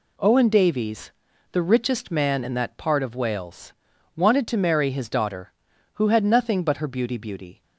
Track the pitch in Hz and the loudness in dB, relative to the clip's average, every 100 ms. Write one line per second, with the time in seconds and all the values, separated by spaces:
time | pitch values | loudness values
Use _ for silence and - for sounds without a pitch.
0 | _ _ 196 254 240 208 185 131 110 107 | _ _ 2 4 4 4 4 0 -4 -8
1 | - _ _ _ _ 185 170 233 226 247 | -14 _ _ _ _ -4 2 2 2 -6
2 | - 160 143 139 123 123 120 - 160 147 | -2 -2 0 -2 -2 -4 -4 -6 -2 -2
3 | 131 123 117 104 87 - - _ _ _ | -2 -4 -4 -4 -8 -16 -20 _ _ _
4 | _ - 190 254 233 220 180 156 139 135 | _ 0 2 2 0 0 2 2 0 -2
5 | 117 127 107 95 92 _ _ _ _ - | -2 -2 -2 -4 -14 _ _ _ _ -2
6 | 214 226 208 233 233 190 160 143 147 127 | 2 2 4 2 2 -2 -2 -2 -4 -4
7 | 120 117 107 95 90 - _ | -4 -4 -6 -10 -12 -18 _